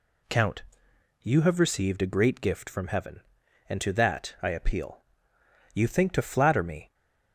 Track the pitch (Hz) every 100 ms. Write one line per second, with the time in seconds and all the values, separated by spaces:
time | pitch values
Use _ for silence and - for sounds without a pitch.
0 | _ _ _ 123 104 - - _ _ _
1 | _ _ 104 143 165 175 165 - 95 95
2 | 95 95 120 - 101 85 - - 92 95
3 | - 76 _ _ _ _ _ 98 101 95
4 | 113 73 - - 92 82 - 95 69 -
5 | _ _ _ _ _ _ _ - 113 -
6 | 190 - - 127 147 123 85 78 - _
7 | _ _ _